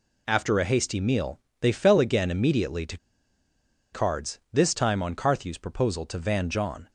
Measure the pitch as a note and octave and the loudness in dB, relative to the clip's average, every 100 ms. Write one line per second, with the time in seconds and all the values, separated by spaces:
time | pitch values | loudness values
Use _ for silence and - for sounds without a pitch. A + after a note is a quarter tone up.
0 | _ _ - A2 - G2+ F2 B2+ - G2+ | _ _ 0 0 2 2 2 0 0 -2
1 | G2+ B2+ C#2 - _ _ B2 A2+ F#3+ G3 | 0 0 -2 -8 _ _ -2 4 6 6
2 | A#2 A2 F2+ F2 C3 C3+ D#2 E2+ D#2+ - | 4 2 0 0 2 0 -2 -4 -8 -12
3 | _ _ _ _ _ _ _ _ _ - | _ _ _ _ _ _ _ _ _ -2
4 | G2+ D2+ D2 - _ A#2+ F3 - A#2 G2+ | 0 0 -6 -14 _ 0 0 2 0 0
5 | F2 E2+ C#3 C#3+ F2+ D#2+ - - B2+ E2+ | -2 -2 0 0 -4 -8 -10 -2 -2 -2
6 | D#2+ F2+ E2+ G2+ F2+ G2+ G2+ C2 - | -8 -6 -2 -2 -2 -2 -4 -8 -16